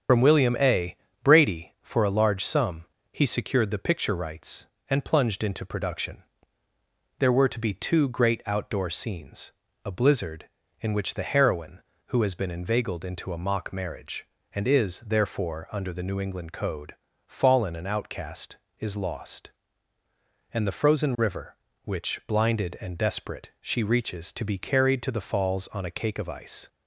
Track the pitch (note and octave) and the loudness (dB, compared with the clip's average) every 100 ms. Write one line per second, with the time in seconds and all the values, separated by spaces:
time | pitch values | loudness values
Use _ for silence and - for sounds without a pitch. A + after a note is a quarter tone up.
0 | - A#2+ C3 D#3 B2 A#2+ C3+ G2+ F2 - | 4 6 8 6 4 4 2 2 0 -8
1 | _ _ - D#3+ C3 E2 - _ - - | _ _ 6 8 6 -2 -10 _ -4 0
2 | G#2 G2+ G#2+ G2 - D3+ G#2+ E2 - _ | 2 2 2 2 0 0 0 -6 -16 _
3 | _ - C#3+ - - B2+ G#2+ G2+ - E3+ | _ 0 2 2 0 0 0 -2 -2 0
4 | - F2 D#2+ D#2 - - - _ _ C#3 | 0 -2 -4 -4 -4 -4 -6 _ _ -2
5 | - D3+ A#2+ G2+ G#2+ F#2 F#2 G2 F#2 E2+ | 2 2 2 0 -2 -4 -6 -4 -4 -6
6 | - - _ _ _ _ _ _ _ _ | -8 -10 _ _ _ _ _ _ _ _
7 | _ _ C3 B2+ C3+ - A2 F#2+ - E3 | _ _ 2 4 2 2 -2 -2 0 2
8 | C#3 A#2+ A#2 A2+ - G#2 - G#2 F2+ - | 2 4 2 2 -2 -4 -2 -2 0 -2
9 | A#2 F2+ C#2 - - _ _ _ G#2+ F2+ | -4 -6 -8 -10 -10 _ _ _ -8 2
10 | C3 C#3+ F2 D#2+ - _ _ _ A2 G#2 | 4 4 -2 -8 -16 _ _ _ -2 -2
11 | - - F#2 C#3 C3+ F2 D#2+ F2 _ _ | -2 -6 -2 4 4 2 -6 -16 _ _
12 | _ B2 G#2 F2 F#2+ F2 F2+ A#2 G#2+ F2 | _ 0 2 0 -4 -4 0 0 0 -4
13 | F2+ F2+ - E2+ F#2 G2 - F#2+ F#2 C#2+ | -4 -6 -6 -4 -2 -2 -4 -6 -6 -8
14 | - - - _ _ G2+ G#2+ C#3 G2+ - | -10 -12 -12 _ _ -4 2 2 2 -2
15 | A2+ A2 G#2 - F2 D#2+ - G#2 F#2 F2 | 0 2 2 0 -4 -4 -6 -6 -4 -4
16 | F2+ G2 G2 F2+ F2 - G2 D2+ D2 - | -4 -2 -4 -6 -8 -6 -4 -4 -8 -12
17 | _ _ _ - C3 C3 F#2+ E2 F2+ G#2+ | _ _ _ 2 4 4 2 -4 -4 -4
18 | - - D2+ - - - _ _ G#2+ G2+ | -4 -10 -8 -10 -12 -14 _ _ -4 -2
19 | F#2 C#2+ - - - _ _ _ _ _ | -4 -4 -8 -12 -12 _ _ _ _ _
20 | _ _ _ _ _ A#2 G2+ - D3 D3+ | _ _ _ _ _ -2 -2 2 2 4
21 | D3 A#2+ A2 F2 C#2+ _ _ _ - F#2 | 0 0 0 -2 -12 _ _ _ -6 -4
22 | - - - G#2+ A2+ A2 F2+ - F#2 F2 | -4 -8 -2 2 2 0 -2 -4 -8 -2
23 | G#2+ - - D2+ - _ - - G#2 A#2+ | 0 0 -4 -10 -12 _ -4 -2 2 0
24 | - F2 E2 - G2+ G2+ - C3+ C3 C3 | 0 -6 -6 -4 -4 -4 0 2 2 2
25 | C3+ A2+ - G#2 F#2+ F#2+ - G2+ F2+ - | -2 -4 -2 0 0 0 -4 -6 -6 -4
26 | A2 G#2 E2+ C#2+ - - - _ | -4 -4 -6 -8 -6 -6 -6 _